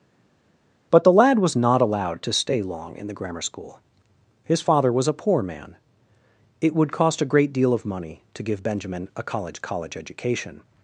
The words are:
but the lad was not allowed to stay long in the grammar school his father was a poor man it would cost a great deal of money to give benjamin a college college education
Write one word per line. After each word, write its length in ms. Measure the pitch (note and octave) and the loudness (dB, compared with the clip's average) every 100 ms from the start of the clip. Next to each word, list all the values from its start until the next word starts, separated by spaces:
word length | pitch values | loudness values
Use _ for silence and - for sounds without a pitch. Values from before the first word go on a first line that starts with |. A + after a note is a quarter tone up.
| _ _ _ _ _ _ _ _ _ | _ _ _ _ _ _ _ _ _
but 140 | E3+ | 6
the 80 | F#3 | 8
lad 260 | F3+ B3+ A#3+ | 8 6 6
was 160 | F3 | 2
not 260 | B2 A#2+ B2+ | 2 4 4
allowed 400 | A#2 G#2 F2+ D#2+ | 2 0 -4 -6
to 100 | - | -6
stay 300 | - - C3 | -4 -2 -2
long 340 | F#2+ E2 E2 - | -2 -8 -12 -12
in 100 | G2+ | -12
the 80 | |
grammar 280 | G2+ F#2 E2 | -8 -8 -8
school 380 | - - - - _ _ _ _ _ _ | -10 -12 -16 -18 _ _ _ _ _ _
his 180 | - D#3+ | -2 0
father 320 | - D3+ C3 | 2 2 4
was 140 | A#2+ C3 | 2 0
a 80 | |
poor 280 | - G#3+ E3 | -2 0 0
man 340 | F#2+ D2+ - E2+ _ _ _ _ _ _ _ _ | -2 -8 -16 -20 _ _ _ _ _ _ _ _
it 140 | D#3+ | -2
would 180 | D#3+ D3+ | 2 0
cost 300 | - D#3+ - | 2 0 2
a 80 | C#3 | 2
great 220 | C#3+ C#3+ | 2 2
deal 200 | C3 B2+ | 2 2
of 120 | A#2 | 2
money 380 | G#2+ F#2 E2 D#2+ _ | -2 -8 -10 -16 _
to 80 | - | -10
give 200 | G#2+ G2+ | -6 -4
benjamin 460 | G#2 G#2 F#2+ F2+ F#2 - | -4 -4 -6 -8 -10 -10
a 60 | |
college 400 | - A2+ F2 - | -8 -6 -6 -12
college 340 | - F#2 D#2 E2+ | -8 -6 -6 -12
education 640 | D#2+ - B2 A#2+ E2+ C#2+ _ _ | -14 -8 -4 -4 -6 -18 _ _